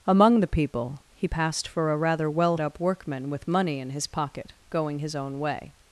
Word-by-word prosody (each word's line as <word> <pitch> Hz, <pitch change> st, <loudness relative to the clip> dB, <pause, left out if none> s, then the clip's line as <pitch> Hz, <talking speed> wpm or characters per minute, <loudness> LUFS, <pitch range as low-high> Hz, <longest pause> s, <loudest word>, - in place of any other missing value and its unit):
Among 210 Hz, +5 st, +9 dB
the 180 Hz, -, +3 dB
people, 140 Hz, -3 st, -2 dB
he 185 Hz, -, -2 dB
passed 160 Hz, -2 st, -1 dB
for 160 Hz, -2 st, 0 dB
a 150 Hz, -, +1 dB
rather 160 Hz, -1 st, +1 dB
well 170 Hz, +2 st, +3 dB
up 150 Hz, +1 st, -3 dB
workman 150 Hz, -7 st, -2 dB
with 145 Hz, +2 st, -7 dB
money 170 Hz, -5 st, +1 dB
in 130 Hz, 0 st, -8 dB
his 145 Hz, 0 st, -3 dB
pocket 150 Hz, -4 st, -6 dB, 0.2 s
going 150 Hz, -3 st, -2 dB
his 155 Hz, 0 st, -5 dB
own 135 Hz, 0 st, -5 dB
way. 145 Hz, -1 st, -4 dB
155 Hz, 205 wpm, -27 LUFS, 145-170 Hz, 0.2 s, Among